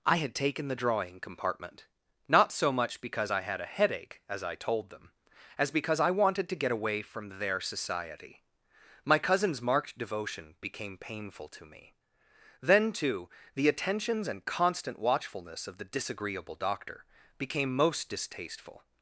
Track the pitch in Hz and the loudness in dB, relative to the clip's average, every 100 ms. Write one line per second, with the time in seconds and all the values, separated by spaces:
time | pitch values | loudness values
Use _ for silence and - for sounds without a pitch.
0 | - 165 139 - 139 143 143 127 123 110 | 4 4 2 0 0 0 -4 0 2 2
1 | 90 92 98 90 92 - 87 - - _ | 0 -6 -12 -4 -4 -4 -10 -14 -20 _
2 | _ _ - 160 - - 151 127 117 - | _ _ 4 6 6 4 2 4 0 -2
3 | 123 - 104 98 95 92 87 - 202 95 | -6 -2 0 0 -2 -6 -6 2 2 2
4 | 85 - - 101 90 82 - 113 98 - | -8 -20 -8 -6 -4 -4 -2 -2 -2 -16
5 | - _ _ - - - 143 151 151 156 | -20 _ _ -20 -16 -2 0 2 0 2
6 | 160 185 196 190 180 165 131 113 107 107 | 2 4 4 2 -4 -2 0 0 0 -2
7 | - 117 104 95 98 95 - 101 - 90 | -4 -10 -10 -4 -2 -2 -2 -6 -4 -4
8 | 85 73 - - _ _ _ _ - - | -6 -12 -16 -20 _ _ _ _ -20 -14
9 | 139 151 - 185 196 127 120 139 - - | 2 2 4 4 2 0 2 2 0 -10
10 | 113 107 107 - 78 - 95 - 104 92 | -4 -2 -4 -8 -12 -12 -12 -8 -12 -10
11 | - 110 104 - 76 - 78 78 76 _ | -10 -10 -10 -12 -14 -14 -18 -20 -20 _
12 | _ _ _ _ - _ 131 202 220 - | _ _ _ _ -20 _ 6 6 6 0
13 | 143 101 87 - - - 147 143 - 208 | 0 0 -6 -18 -12 2 2 4 -2 0
14 | 220 220 180 98 - - 175 175 - - | 0 -2 -2 -6 -6 2 2 2 -8 -2
15 | 110 143 - 98 85 82 - - 104 135 | 2 2 0 -10 -10 -10 -10 -10 -6 -4
16 | - 107 104 95 85 80 95 101 - - | -4 -4 -4 -4 -8 -4 -2 -2 -6 -14
17 | - - - _ 135 151 135 127 160 151 | -18 -20 -20 _ -4 -2 0 4 4 2
18 | - 101 - - 82 - - - _ _ | -6 -8 -8 -10 -10 -12 -14 -18 _ _